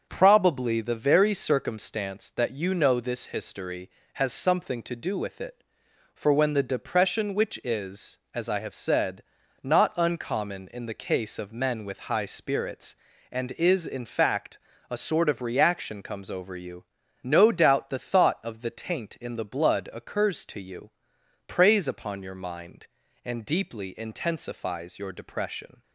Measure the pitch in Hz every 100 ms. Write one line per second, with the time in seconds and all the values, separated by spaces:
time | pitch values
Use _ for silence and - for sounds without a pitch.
0 | _ - 190 208 180 131 123 113 110 117
1 | 127 170 208 202 - 139 - 110 - 110
2 | 98 98 - - 120 135 175 185 143 123
3 | 120 120 - 113 - - 92 90 92 _
4 | _ - 135 - - 180 - 120 - 120
5 | 156 202 101 - 87 _ _ _ _ _
6 | _ _ 151 143 151 147 131 127 - 180
7 | 185 - 208 196 214 - 123 110 95 98
8 | - - _ 123 110 104 107 - - 139
9 | 98 95 _ _ _ _ 131 160 208 -
10 | 170 170 - 117 104 95 95 123 117 110
11 | - 151 107 - 101 113 131 113 101 98
12 | - 113 104 - - 131 92 - - -
13 | _ _ _ 127 123 - 170 190 160 127
14 | 117 - 147 104 - - _ _ _ 120
15 | - 156 160 127 120 123 160 175 - 104
16 | - 101 98 95 92 90 90 87 _ _
17 | _ _ 127 156 220 170 151 135 - 131
18 | - 190 160 - 117 113 117 - - 160
19 | 107 - 120 117 107 135 151 104 92 117
20 | - 208 208 170 - 107 95 90 104 _
21 | _ _ _ _ - - 190 220 135 113
22 | 110 98 95 95 92 87 85 - - _
23 | _ _ 120 120 110 170 190 110 95 92
24 | 113 - 170 165 - - 95 85 87 -
25 | 98 90 - - 98 - - - _